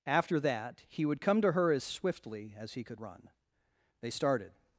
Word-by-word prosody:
After 165 +3 +3
that 140 -4 -2
he 155 - -2
would 150 -2 -1
come 200 +2 +4
to 200 -3 +5
her 175 -1 +4
as 135 -4 +2
swiftly 110 - -5
as 110 0 -11
he 125 - -7
could 115 -1 -13
run. 105 -5 -15 0.7
They 115 - -6
started. 130 +2 0
140 Hz, 190 wpm, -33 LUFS, 115-165 Hz, 0.7 s, to